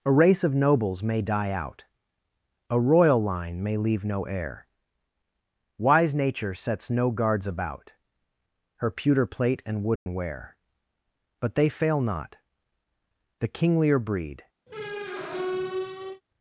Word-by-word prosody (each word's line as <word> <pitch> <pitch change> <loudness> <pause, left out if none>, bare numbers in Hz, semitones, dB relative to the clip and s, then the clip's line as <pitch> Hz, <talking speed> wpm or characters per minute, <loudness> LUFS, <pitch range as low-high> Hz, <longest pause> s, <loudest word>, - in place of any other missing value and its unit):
A 135 - +2
race 175 +7 +7
of 155 -6 +2
nobles 120 -9 +2
may 110 0 0
die 105 -1 -1
out, 85 -9 -7 0.9
A 120 - +3
royal 145 0 +6
line 90 -3 -4
may 105 +2 -2
leave 110 -1 -1
no 100 -3 -3
heir; 90 -4 -7 1.1
Wise 145 +6 +5
Nature 135 -9 -1
sets 115 +6 -3
no 120 +1 +1
guards 110 -3 0
about 95 -4 -7 0.8
Her - - -1
pewter 135 -4 +2
plate 125 +1 -1
and 110 -2 -5
wooden 105 -5 -3
ware. 85 -7 -8 0.8
But 120 - -3
they 150 +1 +4
fail 155 -1 0
not, 100 - -5 1.0
the 115 - 0
kinglier 155 -2 +2
breed 85 - -6
110 Hz, 120 wpm, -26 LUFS, 100-140 Hz, 1.1 s, race